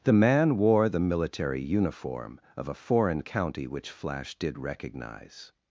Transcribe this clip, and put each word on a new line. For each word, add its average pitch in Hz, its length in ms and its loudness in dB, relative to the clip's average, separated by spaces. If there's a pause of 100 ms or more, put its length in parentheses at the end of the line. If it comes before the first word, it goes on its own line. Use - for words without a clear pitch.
The 131 100 4
man 131 440 6
wore 107 320 4
the 87 100 -2
military 82 640 -2
uniform 69 760 -4 (180)
of 67 100 -8
a 71 60 -8
foreign 95 480 0
county 76 460 -4
which 69 240 -10
Flash 69 420 -8
did 73 240 -6
recognize. 65 920 -12 (200)